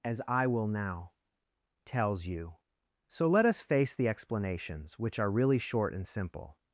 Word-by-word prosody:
As 115 -1 -3
I 130 +2 +3
will 115 -3 +1
now 95 -4 -4 0.7
tells 105 -7 -1
you. 85 -2 -8 0.5
So 165 - 0
let 210 +7 +7
us 230 -5 +4
face 140 -3 +2
the 125 - +1
explanations, 90 -8 -4
which 115 0 -3
are 105 -1 +2
really 130 +6 +4
short 110 -2 0
and 95 0 -6
simple. 95 -3 -7
110 Hz, 160 wpm, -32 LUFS, 90-125 Hz, 0.7 s, let